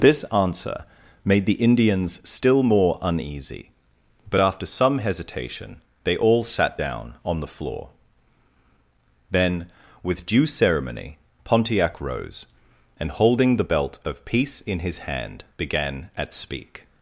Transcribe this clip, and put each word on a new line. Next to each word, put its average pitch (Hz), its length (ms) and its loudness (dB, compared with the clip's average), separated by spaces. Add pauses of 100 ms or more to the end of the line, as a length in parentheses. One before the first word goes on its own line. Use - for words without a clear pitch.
This 143 220 6 (100)
answer 95 520 0 (380)
made 98 220 2
the 104 80 2
Indians 110 720 2
still 131 360 2
more 101 400 4
uneasy, 71 680 -6 (600)
but 98 100 2
after 95 260 2
some 135 340 2
hesitation 92 800 -6 (260)
they 87 120 0
all 113 280 4
sat - 340 0
down 58 380 -6 (100)
on 82 160 -2
the 73 80 -8
floor. - 440 -10 (1400)
Then 90 360 0 (360)
with 90 220 -4
due 135 220 4
ceremony 65 720 0 (260)
Pontiac 113 560 2
rose, 57 440 -8 (540)
and 76 100 -4
holding 123 460 4
the 104 80 0
belt 76 420 -2
of 76 220 -8
peace 131 360 -2
in 95 180 -6
his 87 200 -4
hand 55 440 -8 (160)
began 71 580 -4
at 76 160 -6
speak. - 540 -6 (140)